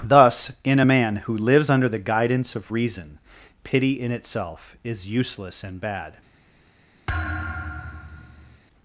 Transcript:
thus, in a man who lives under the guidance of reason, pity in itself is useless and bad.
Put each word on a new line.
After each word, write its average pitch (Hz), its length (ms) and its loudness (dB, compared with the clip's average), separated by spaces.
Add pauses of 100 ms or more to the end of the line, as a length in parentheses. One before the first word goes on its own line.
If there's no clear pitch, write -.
thus, 127 440 6 (120)
in 139 160 4
a 131 60 6
man 120 420 2
who 113 120 -4
lives 131 340 4
under 131 200 4
the 110 100 -4
guidance 117 560 0
of 110 180 -8
reason, 98 480 -4 (440)
pity 135 300 0
in 123 180 -6
itself 98 720 -8
is 104 240 -8
useless 104 560 -4
and 92 180 -12
bad. 95 340 -8 (2750)